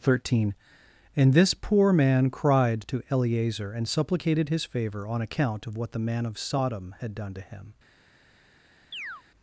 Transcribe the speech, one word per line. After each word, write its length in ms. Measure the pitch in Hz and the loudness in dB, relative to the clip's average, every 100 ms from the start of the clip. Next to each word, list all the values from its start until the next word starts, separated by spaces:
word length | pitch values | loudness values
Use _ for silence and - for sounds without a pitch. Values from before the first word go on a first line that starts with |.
Thirteen, 540 | - 127 - 117 104 - _ _ _ _ _ | 2 0 2 0 0 -4 _ _ _ _ _
And 200 | - 135 | 4 6
this 200 | 135 190 | 6 4
poor 380 | - - 208 196 | 0 2 4 6
man 380 | 180 135 131 131 | 6 4 4 2
cried 580 | - 151 135 120 110 - | 0 2 4 2 0 -4
to 140 | 127 - | -8 -2
Eliezer 580 | 131 120 117 117 107 101 | 0 0 0 -2 -4 -8
and 140 | 113 113 | -6 -4
supplicated 640 | - 147 175 165 156 147 | -2 -2 -2 0 0 0
his 160 | 160 | -2
favor 420 | - 123 110 104 101 | -4 -4 -4 -4 -4
on 140 | 117 | -4
account 460 | 117 - 131 107 - | -4 -2 -2 -2 -8
of 100 | 107 | -8
what 160 | 117 | -6
the 80 | 117 | -4
man 240 | 113 117 | -2 -2
of 140 | 117 104 | -4 -6
Sodom 560 | - 139 127 107 92 92 | -6 -2 -2 -4 -12 -10
had 160 | 117 101 | -10 -8
done 180 | 101 | -10
to 60 | 95 | -10
him. 340 | 92 98 101 - _ _ _ _ _ _ _ _ _ _ _ 1077 880 1077 _ _ | -14 -16 -18 -20 _ _ _ _ _ _ _ _ _ _ _ -12 -12 -14 _ _